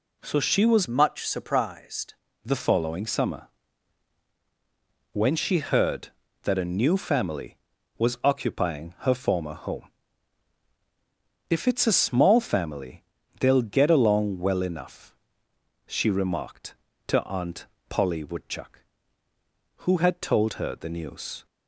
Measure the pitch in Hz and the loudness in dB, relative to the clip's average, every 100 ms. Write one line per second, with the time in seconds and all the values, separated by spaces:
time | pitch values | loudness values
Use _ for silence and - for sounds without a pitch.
0 | _ _ - 147 - - 233 226 175 123 | _ _ -4 -2 0 2 4 4 2 2
1 | 147 - - - - 135 107 85 - - | 2 2 -8 -8 0 0 0 -6 -12 -12
2 | - _ _ _ 110 131 - 95 80 82 | -12 _ _ _ -4 -2 2 2 2 -4
3 | 110 - 117 71 - _ _ _ _ _ | -4 -2 -2 -4 -12 _ _ _ _ _
4 | _ _ _ _ _ _ _ _ _ _ | _ _ _ _ _ _ _ _ _ _
5 | _ 104 113 160 - 170 143 127 87 67 | _ 0 0 0 -2 -2 2 2 2 -2
6 | - _ _ _ - 95 90 92 127 185 | -12 _ _ _ -2 -2 0 0 0 0
7 | - 139 92 76 62 _ _ _ _ _ | 0 -2 -2 -6 -10 _ _ _ _ _
8 | 120 120 143 139 117 - 87 73 82 - | -2 2 0 0 -4 0 -2 -2 -10 -4
9 | - 131 - 90 76 76 - 71 - _ | -2 0 0 0 -2 -8 -6 -8 -10 _
10 | _ _ _ _ _ _ _ _ _ _ | _ _ _ _ _ _ _ _ _ _
11 | _ _ _ _ _ 165 - 247 233 - | _ _ _ _ _ -2 0 0 0 0
12 | - 120 165 233 - 101 82 71 65 - | 2 4 4 4 2 -2 -2 -8 -10 -14
13 | _ _ _ - 131 131 113 - 151 156 | _ _ _ -2 2 2 2 2 4 4
14 | 110 104 104 92 92 92 92 80 64 - | 4 2 0 -2 0 0 -2 -6 -10 -18
15 | - _ _ _ _ _ _ _ _ - | -20 _ _ _ _ _ _ _ _ -2
16 | 110 98 92 85 64 - - - _ _ | 0 0 0 -2 -6 -12 -18 -20 _ _
17 | - 131 - 95 87 85 - _ _ - | -2 -2 0 -6 -6 -8 -16 _ _ 0
18 | 95 82 76 85 _ - - _ _ _ | 0 0 -6 -10 _ -12 -12 _ _ _
19 | _ _ _ _ _ _ _ _ - 185 | _ _ _ _ _ _ _ _ 0 2
20 | 180 - - 117 110 - 78 - 82 85 | 2 0 0 2 2 -2 -4 -4 -6 -6
21 | 76 62 - - _ _ | -8 -10 -12 -14 _ _